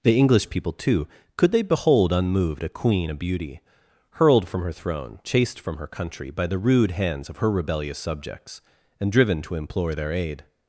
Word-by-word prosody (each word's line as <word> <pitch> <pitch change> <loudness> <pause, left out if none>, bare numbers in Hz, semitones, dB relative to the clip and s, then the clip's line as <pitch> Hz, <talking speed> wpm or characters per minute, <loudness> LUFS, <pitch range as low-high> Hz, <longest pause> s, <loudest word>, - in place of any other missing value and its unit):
The 115 -3 +5
English 130 -5 +5
people - - -4
too, - - 0 0.3
could 175 - +5
they 230 - +4
behold 155 - +4
unmoved 90 -4 0
"a - - -4
queen, 95 -9 0
a - - -5
beauty," 85 -2 -6 0.5
hurled 130 - +5
from 95 -1 -5
her 85 -1 -4
throne, 80 -5 -7
chased 120 -1 +1
from 80 - -7
her 75 -1 -10
country 80 -5 -9
by 90 +5 -3
the 95 +2 -2
rude 115 -1 +4
hands 85 -8 -3
of - - -14
her 110 - +1
rebellious 80 -6 -3
subjects, 75 -3 -9 0.4
and 100 0 -1
driven 105 -11 +4
to 85 - -7
implore 80 +1 -4
their 75 0 -5
aid? 80 -5 -4
90 Hz, 190 wpm, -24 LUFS, 80-110 Hz, 0.5 s, The